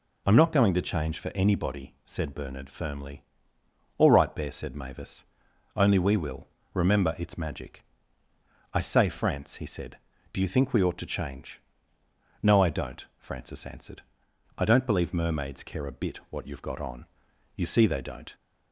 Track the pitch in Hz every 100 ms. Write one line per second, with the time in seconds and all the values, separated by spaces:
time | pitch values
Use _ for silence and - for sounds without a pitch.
0 | _ _ - 110 160 151 110 90 - 85
1 | 78 80 92 98 98 92 73 67 67 _
2 | - - 76 69 69 67 67 - 78 71
3 | 69 71 _ _ _ _ _ _ _ -
4 | 151 107 76 - 71 - 73 69 65 65
5 | 71 - _ _ _ _ _ - 101 98
6 | 92 104 76 65 - _ _ 95 90 104
7 | 82 - 85 - 78 - - - _ _
8 | _ _ _ _ _ _ _ 92 - 127
9 | 98 - 104 71 71 - 76 - 65 -
10 | _ _ _ 95 92 127 131 110 90 85
11 | 82 - 76 67 - - _ _ _ _
12 | _ _ _ _ 104 101 90 78 65 64
13 | - _ - 65 - 73 67 69 - -
14 | _ _ _ _ _ - 92 123 127 95
15 | 85 87 82 78 69 67 - 80 71 67
16 | 90 - _ 73 69 71 76 67 71 62
17 | - _ _ _ _ - 85 - 107 71
18 | 65 60 - - _ _ _